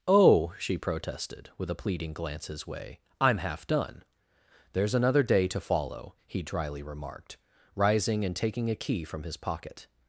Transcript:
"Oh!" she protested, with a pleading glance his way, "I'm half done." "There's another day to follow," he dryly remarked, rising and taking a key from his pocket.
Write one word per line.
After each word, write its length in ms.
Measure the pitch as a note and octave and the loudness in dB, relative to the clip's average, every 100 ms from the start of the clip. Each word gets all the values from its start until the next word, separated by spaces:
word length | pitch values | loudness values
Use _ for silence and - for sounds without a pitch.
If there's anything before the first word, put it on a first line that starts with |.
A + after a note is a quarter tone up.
| - | 6
"Oh!" 460 | G3+ F3+ F#2 E2+ - | 8 8 8 2 -6
she 200 | - F2+ | -4 -2
protested, 720 | - D#2+ - C#2 - - - - | -2 -4 -6 -8 -10 -12 -16 -8
with 120 | F2 | -6
a 60 | |
pleading 380 | E2 A2 E2+ D#2+ | -4 -4 -4 -6
glance 340 | D2+ D#2+ D2+ - | -6 -6 -6 -10
his 180 | D2+ | -10
way, 340 | - D2+ G#1 - _ _ | -8 -10 -10 -16 _ _
"I'm 180 | C3 G#2 | 2 4
half 320 | F2 D2+ - | -2 -6 -2
done." 360 | D3+ D#2+ - _ _ _ _ _ _ _ | -2 -2 -8 _ _ _ _ _ _ _
"There's 220 | F#2 G#2 | 0 2
another 300 | A#2+ B2 C#3 | 2 4 4
day 240 | B2 G#2 F#2 | 6 4 4
to 100 | G2 | -2
follow," 560 | - E2+ C2+ - G2+ _ _ | 0 0 0 -8 -12 _ _
he 160 | G2 | -6
dryly 400 | D#2+ F2+ D2+ C#2+ | -4 -4 -4 -6
remarked, 560 | C#2+ D2 C#2 - - - _ _ _ - | -8 -8 -10 -12 -18 -20 _ _ _ 2
rising 480 | G2+ A2 G#2+ G#2+ | 4 4 2 0
and 120 | G2 F2+ | 0 0
taking 340 | A2 A#2+ A2+ | -2 0 -2
a 60 | A2 | -2
key 280 | - G#2 | -2 -4
from 200 | D#2+ D#2+ | -4 -6
his 120 | E2 - | -8 -6
pocket. 520 | - D#2+ - - - _ | -4 -6 -8 -16 -20 _